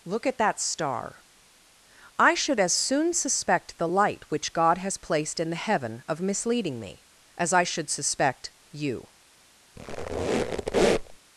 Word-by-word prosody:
Look 220 +9 -5
at 265 -1 -1
that - - +2
star. - - -3 0.9
I 300 - +8
should 310 -6 +1
as 180 -3 +4
soon 295 - +2
suspect 255 - +1
the 170 - -1
light 195 +4 +1
which 150 -2 -3
God 165 +1 +4
has 195 0 -4
placed 155 0 -3
in 165 - -2
the 170 +6 -5
heaven 120 - -2
of 160 +2 -4
misleading 200 - -2
me, 115 - -14 0.3
as 175 +1 0
I 180 -1 +6
should 170 -3 -4
suspect 145 - 0 0.2
you." 150 -3 -7
180 Hz, 135 wpm, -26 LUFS, 160-220 Hz, 0.9 s, I